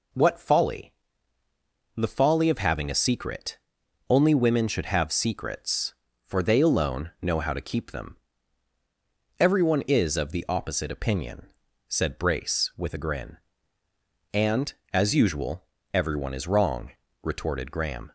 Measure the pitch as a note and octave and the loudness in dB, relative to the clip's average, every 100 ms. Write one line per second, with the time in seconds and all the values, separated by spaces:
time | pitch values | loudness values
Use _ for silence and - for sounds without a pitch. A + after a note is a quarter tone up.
0 | _ B2+ D#3+ - - D3+ G2+ A1+ - _ | _ 2 2 2 2 4 4 -4 -14 _
1 | _ _ _ _ _ _ _ _ _ - | _ _ _ _ _ _ _ _ _ -4
2 | A2 - C#3 D#3+ D#3+ - F#2+ D#2 D2 - | -4 2 2 4 2 2 0 0 -2 -2
3 | - B2 - A1 - - _ _ _ _ | 0 -2 -4 -8 -12 -16 _ _ _ _
4 | _ C3 D3+ D3 A#2+ A#2 A2 - E2 F#2+ | _ 4 6 6 4 2 0 -2 -2 0
5 | D#2 - A#2 - A1 - - - - _ | 0 -2 -2 -4 -8 -8 -6 -6 -6 _
6 | _ _ _ F#2+ F2+ A#2 E3 A2+ D2 B1+ | _ _ _ -2 2 4 4 4 0 -2
7 | E2 _ F2+ D#2+ D2+ C#2 - A#2 - B1+ | -8 _ -2 -2 -2 -6 -4 -6 -6 -12
8 | G#1 - _ _ _ _ _ _ _ _ | -12 -16 _ _ _ _ _ _ _ _
9 | _ _ _ _ F3+ G3 E3 D3+ - C3+ | _ _ _ _ 2 4 2 2 2 2
10 | E2 D#2 D2 F2 - F2+ - - D2+ - | 2 0 -2 -4 -2 -4 -4 -6 -6 -4
11 | - G2 A#1+ - - _ _ _ _ - | -2 -2 -4 -12 -18 _ _ _ _ -4
12 | D#2 C2+ F2 D#2+ - - - - E2 D#2 | -4 0 -2 -2 -4 -4 -6 -4 -6 -4
13 | D#2 C#2+ A1+ - _ _ _ _ _ _ | -6 -6 -8 -16 _ _ _ _ _ _
14 | _ _ _ G#2 G#2+ A2+ D3 - _ F#2+ | _ _ _ -2 0 0 -4 -10 _ 0
15 | G2+ D3 G#2 D2 B1+ D#2+ _ _ _ F#2 | 2 4 2 2 -6 -6 _ _ _ -2
16 | D#2 D2 C2+ C2 D#2 G#2 F2+ B1 G#1+ - | 0 -2 -4 -6 0 2 2 -2 -8 -18
17 | _ _ D#2+ - E2 C#2 C2 E2+ D#2 B1 | _ _ -6 -4 -4 -4 -6 -4 -4 -6
18 | A1 | -10